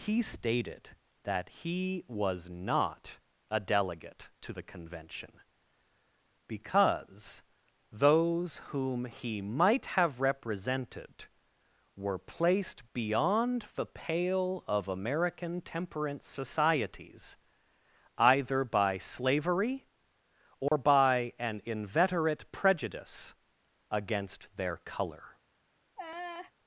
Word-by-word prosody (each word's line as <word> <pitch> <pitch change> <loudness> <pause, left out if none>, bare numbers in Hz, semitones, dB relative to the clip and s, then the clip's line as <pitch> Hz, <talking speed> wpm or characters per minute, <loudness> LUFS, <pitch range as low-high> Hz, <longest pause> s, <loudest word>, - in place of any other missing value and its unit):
He 220 +3 +2
stated 120 - -2 0.4
that 95 -3 -2
he 180 +2 -2
was 95 -6 -2
not 90 +1 -2 0.3
a 110 - +2
delegate 95 -5 -2
to - - -9
the - - -8
convention, 80 -1 -12 1.1
because 100 +1 +1 0.5
those 165 +7 +4
whom 130 -3 -2
he 115 -3 -6
might 175 - +3
have 150 -8 +2
represented 130 -2 -2 0.7
were 100 -1 -3
placed 175 - -1
beyond 200 - +1
the - - -2
pale 185 +2 -1
of 105 -1 0
American 165 - -2
temperance 155 -4 -5
societies 150 +3 -1 0.8
either 135 +1 +6
by 100 -5 +2
slavery 175 - 0 0.8
or 145 +3 +3
by 130 -4 +5
an 115 -3 -3
inveterate 155 - +1
prejudice 185 - 0 0.6
against 100 -1 -3
their - - -2
color. - - -7
135 Hz, 85 wpm, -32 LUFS, 105-170 Hz, 1.1 s, either